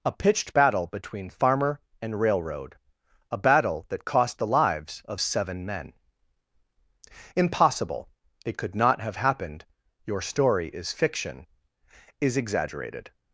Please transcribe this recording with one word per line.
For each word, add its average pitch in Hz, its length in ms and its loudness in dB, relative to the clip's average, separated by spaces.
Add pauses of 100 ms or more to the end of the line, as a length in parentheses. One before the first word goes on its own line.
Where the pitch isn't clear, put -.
a 131 80 0
pitched - 420 0
battle 110 340 4
between 98 420 -8
Farmer 139 500 2 (220)
and 110 180 -4
Railroad, 80 560 0 (540)
a 117 80 -4
battle 107 520 2
that - 160 -6
cost 123 340 0
the 113 100 -2
lives 101 580 0
of 104 160 -6
seven 92 460 -4
men? 92 280 -8 (1400)
Impossible, 147 720 2 (360)
it 113 120 -4
could 95 180 -6
not 117 260 4
have 107 140 -6
happened. 98 500 -2 (400)
Your 98 160 -2
story 104 480 0
is - 220 -10
fiction 82 560 -4 (760)
is 131 160 2
exaggerated. 78 760 -4 (220)